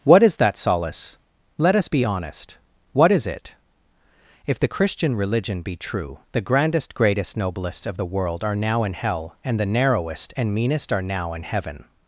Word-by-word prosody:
What 170 +9 +10
is 220 -7 +6
that 100 -3 +3
solace? 85 -3 0 0.4
Let 180 +5 +5
us 210 -4 +3
be 135 -5 +1
honest. 95 -8 -5 0.4
What - - +7
is - - +3
it? - - -8 0.9
If - - 0
the - - +1
Christian 170 - +1
religion 100 -2 -1
be 90 +1 -7
true, 70 -4 -6
the - - 0
grandest, 145 +8 +1
greatest, 100 -4 +2
noblest 95 -3 -4
of 95 - -6
the 95 - -3
world 90 0 -3
are 105 -1 0
now 110 +2 0
in 100 -3 -3
hell, 80 -1 -4
and 120 -4 -1
the 105 - +1
narrowest 105 -7 0
and 115 -6 -1
meanest 125 +8 0
are 100 - +2
now 95 -3 -4
in 80 0 -9
heaven. - - -6
100 Hz, 185 wpm, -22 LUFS, 90-125 Hz, 0.9 s, What